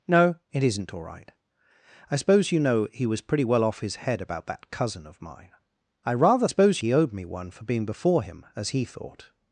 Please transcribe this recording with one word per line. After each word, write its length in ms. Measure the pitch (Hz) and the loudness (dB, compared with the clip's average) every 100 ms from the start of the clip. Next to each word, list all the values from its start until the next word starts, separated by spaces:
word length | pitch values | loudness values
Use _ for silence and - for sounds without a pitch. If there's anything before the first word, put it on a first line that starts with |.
| - | 4
"No, 280 | 170 175 165 _ | 6 6 2 _
it 120 | 139 | 0
isn't 300 | 131 101 92 | 0 0 -8
all 80 | 87 | -10
right. 280 | 82 82 - _ _ _ _ _ _ - - | -12 -14 -20 _ _ _ _ _ _ -20 -6
I 60 | |
suppose 360 | 143 - 202 185 | -2 4 4 4
you 80 | 165 | 2
know 280 | 143 113 104 | 2 2 0
he 140 | - | -2
was 160 | 120 110 | -2 -2
pretty 240 | - 151 | -2 0
well 180 | 117 120 | 2 2
off 160 | 110 - | 2 -2
his 180 | 104 - | -10 -6
head 240 | - 110 | -6 -6
about 260 | 90 82 - | -6 -10 -8
that 220 | - - | -12 -12
cousin 360 | - 120 98 76 | -6 -6 -6 -16
of 140 | - | -16
mine? 300 | 82 67 90 _ _ _ _ _ | -16 -16 -20 _ _ _ _ _
I 80 | - | -6
rather 340 | 123 170 247 233 | 2 4 4 0
suppose 360 | - 202 185 | 4 4 4
he 140 | 113 | 2
owed 180 | 131 160 | 2 0
me 140 | 101 87 | -4 -10
one 260 | 90 90 | -10 -12
for 120 | - | -12
being 220 | 113 120 107 | -4 -4 -4
before 360 | 104 175 170 | -2 0 0
him, 240 | 101 80 - - | -2 -14 -14 -10
as 140 | 107 | -4
he 140 | 135 | -4
thought. 460 | 117 - - - - _ _ | -6 -10 -16 -16 -20 _ _